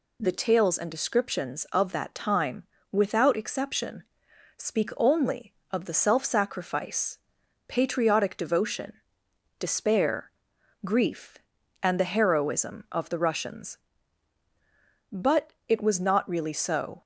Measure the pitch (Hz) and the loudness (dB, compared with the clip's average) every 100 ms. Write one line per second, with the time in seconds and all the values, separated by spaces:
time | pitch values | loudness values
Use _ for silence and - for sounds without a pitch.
0 | _ _ 190 180 - 233 202 170 170 156 | _ _ -2 0 2 4 4 0 -6 -6
1 | - - - - 131 165 - 180 190 160 | 0 0 0 -6 -4 -8 -2 0 0 -2
2 | - - - 196 143 - - _ _ 196 | -6 -6 -2 0 0 -6 -16 _ _ 0
3 | 202 220 269 214 220 - 277 - - - | 2 4 4 2 -4 -6 -4 -4 -6 -10
4 | - _ _ - - _ - - 214 - | -20 _ _ -20 -20 _ -6 -2 -4 2
5 | 240 320 226 120 - _ _ 185 185 - | 2 4 0 -2 -10 _ _ -6 -4 -2
6 | 214 247 - 220 202 - 170 151 - - | 2 2 2 -2 -2 -6 -6 -6 -4 -6
7 | - - _ _ _ _ - - 262 - | -6 -10 _ _ _ _ -4 0 0 2
8 | 226 208 196 - 151 170 220 - - - | 4 4 2 -4 0 2 0 -4 -10 -14
9 | _ _ _ _ _ _ - - 214 220 | _ _ _ _ _ _ -4 -2 2 2
10 | 160 101 - _ _ _ _ _ 180 226 | 2 -2 -8 _ _ _ _ _ 0 2
11 | 196 - - - _ _ _ _ 185 185 | 2 -2 -18 -20 _ _ _ _ 0 2
12 | 180 202 208 156 143 123 - 98 - 170 | 0 2 4 4 0 -2 -6 -10 -6 -6
13 | 160 170 165 156 - - - - _ _ | -4 0 0 -2 -8 -10 -14 -18 _ _
14 | _ _ _ _ _ _ _ _ _ _ | _ _ _ _ _ _ _ _ _ _
15 | _ 190 226 311 - _ - 226 214 185 | _ -2 2 2 0 _ 0 2 2 2
16 | 190 196 - 170 156 151 - 151 143 - | 2 2 2 -2 -2 -4 -2 -2 -2 -10